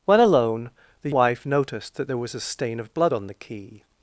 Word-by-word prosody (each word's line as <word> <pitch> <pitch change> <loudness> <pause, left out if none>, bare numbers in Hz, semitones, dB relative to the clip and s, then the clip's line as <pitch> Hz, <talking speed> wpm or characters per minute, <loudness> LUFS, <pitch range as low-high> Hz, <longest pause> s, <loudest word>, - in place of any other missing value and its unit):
When 200 +3 +7
alone, 120 - +4 0.3
the 145 - -4
wife 125 -3 +3
noticed 140 -6 -2
that - - -5
there 130 -2 -3
was 120 -1 -7
a - - -8
stain 115 0 -5
of 115 0 -12
blood 170 +1 +2
on 100 - -3
the 100 - -13
key. 105 -1 -16
120 Hz, 225 wpm, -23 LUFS, 115-140 Hz, 0.3 s, When